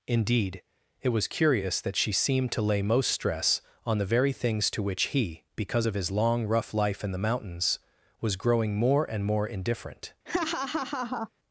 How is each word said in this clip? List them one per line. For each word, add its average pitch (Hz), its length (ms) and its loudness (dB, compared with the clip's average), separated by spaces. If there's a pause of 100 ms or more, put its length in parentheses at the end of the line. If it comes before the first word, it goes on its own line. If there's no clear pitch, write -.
Indeed, 113 540 2 (400)
it 131 80 0
was 113 180 2
curious 120 560 0
that 98 140 -4
she - 160 0
seemed 131 420 0
to 120 80 0
lay 104 200 2
most 113 280 2
stress - 520 -2 (240)
on 110 120 2
the 101 80 2
very 123 260 2
things 110 400 0
to 110 100 -4
which 98 260 -2
he, 95 360 -2 (120)
because 113 320 0
of 104 80 0
his 95 180 -2
long 117 340 2
rough 110 280 0
life 104 300 0
in 98 80 -2
the 92 60 -2
mountains, 98 640 -2 (400)
was 104 160 0
growing 113 400 2
more 135 300 2
and 101 200 -4
more 104 200 2
indifferent. 98 680 -6 (1400)